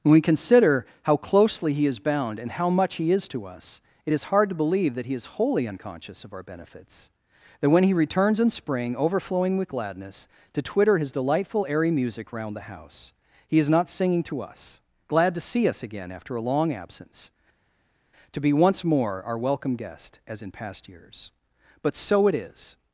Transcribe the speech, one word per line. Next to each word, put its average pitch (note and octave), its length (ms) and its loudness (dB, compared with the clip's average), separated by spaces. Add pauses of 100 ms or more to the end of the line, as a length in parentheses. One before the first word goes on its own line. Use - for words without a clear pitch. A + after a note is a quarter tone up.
When D3+ 100 8
we D#3 80 10
consider D#3+ 640 4 (160)
how D3+ 120 4
closely G3 580 2
he D3 120 2
is C3 140 -2
bound C3 400 -4
and A#2 140 -10
how F3 180 -2
much F#3 240 0
he E3 160 -2
is F#3+ 160 -2
to A2 180 -8
us, - 360 -16 (220)
it D#3 100 -2
is - 200 -2
hard G3+ 160 4
to F#3+ 80 -6
believe D#3+ 380 0
that B2 100 -6
he B2 80 -6
is B2 240 -8
wholly G#3 320 0
unconscious F#2+ 580 -12
of G2 80 -18
our F#2 120 -12
benefits, - 680 -18 (520)
that C#3+ 80 2
when F3 120 6
he F#3+ 120 4
returns F#3 440 2
in A#3 120 2
spring, B2 460 -4
overflowing F#3 640 0
with F#3+ 120 -4
gladness, G2 580 -8 (240)
to D3 100 -4
twitter G3+ 360 4
his D3 120 -2
delightful D#3+ 580 -2
airy D#3+ 220 0
music B2 420 -2
round A2 240 -8
the G#2 140 -12
house, - 420 -16 (360)
he D#3 100 4
is D3 120 4
not E3 200 4
singing F3+ 320 0
to C#3+ 180 -6
us, - 420 -14 (260)
glad E3 260 2
to E3 60 -6
see A#3 280 0
us - 140 -2
again G2+ 300 -10
after F#2 240 -10
a A2+ 60 -4
long C#3+ 300 0
absence, - 600 -12 (1000)
to - 80 -6
be C#3+ 120 2
once F3+ 320 4
more A#2+ 400 0
our A#2 140 -4
welcome C3 380 -2
guest A2+ 520 -14
as G#2+ 140 -10
in G2 100 -12
past G2 380 -12
years. F2 420 -20 (500)
But D3 140 0
so G3+ 320 4
it F3+ 60 2
is. - 420 -10 (180)